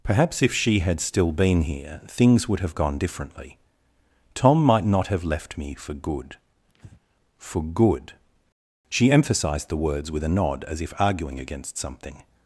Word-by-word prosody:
Perhaps 165 +2 +1
if 130 - +4
she 110 -3 +3
had 85 -3 -1
still 90 -3 +1
been 90 +1 +2
here 70 +1 -9
things 120 -1 +4
would 100 -2 0
have 90 -4 -6
gone 75 -1 -2
differently. - - -8 0.7
Tom 140 +5 +5
might 115 -6 +5
not 100 -3 +2
have 95 -4 -3
left 80 0 -6
me 70 -3 -9
for 75 - -11
good. 70 - -8 1.0
For 90 - -6
good." 90 +8 +1 0.7
She 125 +3 +4
emphasized 75 - +2
the 80 -2 -4
words 75 0 -3
with 75 0 -5
a 80 - -3
nod 85 -8 -1
as 80 +1 -8
if 80 - -9
arguing 85 -9 -1
against 65 +1 -10
something. - - -10
85 Hz, 165 wpm, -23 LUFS, 75-105 Hz, 1.0 s, Tom